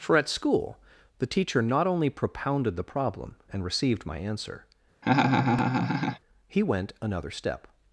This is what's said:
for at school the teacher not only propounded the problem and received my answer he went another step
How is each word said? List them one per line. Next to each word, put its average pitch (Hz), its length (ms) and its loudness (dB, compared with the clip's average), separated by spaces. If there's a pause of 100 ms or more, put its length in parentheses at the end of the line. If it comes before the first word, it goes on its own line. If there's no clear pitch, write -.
for 165 160 4
at 147 100 2
school - 500 0 (420)
the 127 80 0
teacher 170 340 0
not 131 240 2
only 175 240 2
propounded 127 680 -2
the 87 80 -6
problem - 520 -6 (180)
and 98 100 -4
received 113 400 0
my 78 140 -8
answer 104 480 -8 (1800)
he - 160 0
went 101 300 0 (100)
another 95 300 -4
step - 340 -6 (260)